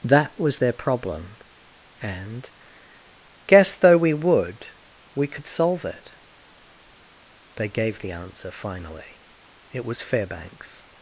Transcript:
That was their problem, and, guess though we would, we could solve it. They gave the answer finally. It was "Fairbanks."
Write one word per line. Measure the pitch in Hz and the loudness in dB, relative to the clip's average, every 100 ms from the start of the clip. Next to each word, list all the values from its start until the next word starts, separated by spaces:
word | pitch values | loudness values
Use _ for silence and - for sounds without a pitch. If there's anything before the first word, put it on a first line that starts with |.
That | 127 143 151 - | 6 4 4 -2
was | 160 - | -2 2
their | 123 | 0
problem, | - - 123 95 78 90 107 - - - - - - | 0 -2 -2 -2 -8 -10 -18 -20 -20 -20 -20 -20 -10
and, | 110 92 98 117 - - - - - - - - - - - | -8 -8 -10 -12 -14 -20 -20 -20 -20 -20 -20 -20 -20 -20 6
guess | 196 185 - | 8 8 6
though | 185 170 | 6 8
we | 165 | 4
would, | 151 165 143 87 104 - - - - - | 2 2 2 2 -8 -20 -20 -20 -20 -10
we | - 143 | -4 -4
could | - - | -4 -8
solve | - 165 180 | 0 0 0
it. | 90 - - - - - - - - - - - - - - - - - | -6 -12 -20 -20 -20 -20 -20 -20 -20 -20 -20 -20 -20 -20 -20 -20 -20 -8
They | 107 | -6
gave | 113 110 104 | -2 -4 -4
the | 98 | -10
answer | 85 92 - 92 | -10 -10 -10 -12
finally. | - 104 90 82 80 - - - - - - - | -10 -10 -8 -10 -14 -16 -20 -20 -20 -20 -20 -12
It | 131 | -10
was | 120 120 | -6 -6
"Fairbanks." | - 120 95 87 82 - - - - - | -2 -2 -2 -10 -14 -18 -18 -20 -20 -20